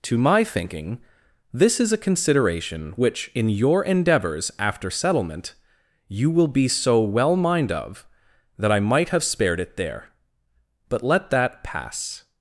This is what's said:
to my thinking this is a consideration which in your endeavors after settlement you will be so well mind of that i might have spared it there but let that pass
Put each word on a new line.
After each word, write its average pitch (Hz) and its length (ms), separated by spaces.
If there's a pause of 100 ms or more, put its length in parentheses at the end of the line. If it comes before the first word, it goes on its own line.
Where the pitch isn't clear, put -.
to 120 140
my 170 260
thinking 90 560 (540)
this 180 260
is 226 140
a 214 40
consideration 87 960
which - 400
in 110 140
your 131 340
endeavors 151 760
after 101 320
settlement 95 640 (520)
you 117 240
will 165 160
be 131 220
so 120 320
well 117 340
mind 170 380
of 71 340 (500)
that 107 140
i 104 80
might 123 320
have 165 140
spared 87 360
it - 180
there 71 320 (800)
but 120 140
let 165 280
that 127 320
pass - 600 (160)